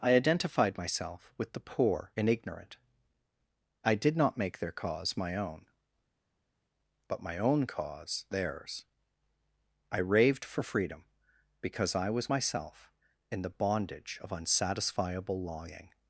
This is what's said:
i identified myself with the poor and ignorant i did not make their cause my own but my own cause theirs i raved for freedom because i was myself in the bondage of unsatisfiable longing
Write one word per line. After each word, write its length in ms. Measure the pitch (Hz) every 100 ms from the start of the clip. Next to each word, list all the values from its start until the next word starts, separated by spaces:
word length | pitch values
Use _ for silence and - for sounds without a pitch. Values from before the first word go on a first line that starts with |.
i 120 | 127
identified 640 | 127 143 170 170 - 107 95
myself 560 | 87 - 85 87 - -
with 160 | 110
the 80 | -
poor 540 | - - 120 85 - -
and 140 | 107
ignorant 480 | 117 - 85 87 - _ _ _ _ _ _ _ _ _ _
i 120 | 113 110
did 200 | 143 160
not 220 | 143 -
make 220 | 95 -
their 120 | 85
cause 460 | - 90 80 90 -
my 180 | 90 92
own 300 | 92 78 _ _ _ _ _ _ _ _ _ _ _ _ _ _ _
but 160 | -
my 140 | 90 85
own 300 | 113 147 127
cause 580 | - 76 76 76 - -
theirs 560 | 95 87 69 - - - _ _ _ _ _ _ _ _ _ _
i 60 | 104
raved 460 | 92 104 127 135
for 180 | - -
freedom 420 | 123 110 85 78 _ _ _ _ _ _
because 360 | 92 - 95 92
i 120 | 95
was 200 | 117 -
myself 640 | 135 - - 76 - - _ _ _ _
in 100 | 98
the 160 | 87 -
bondage 600 | 101 107 95 76 - -
of 80 | 95
unsatisfiable 1120 | 87 82 - 95 101 - - 90 92 92 95
longing 500 | 87 80 82 82 90 _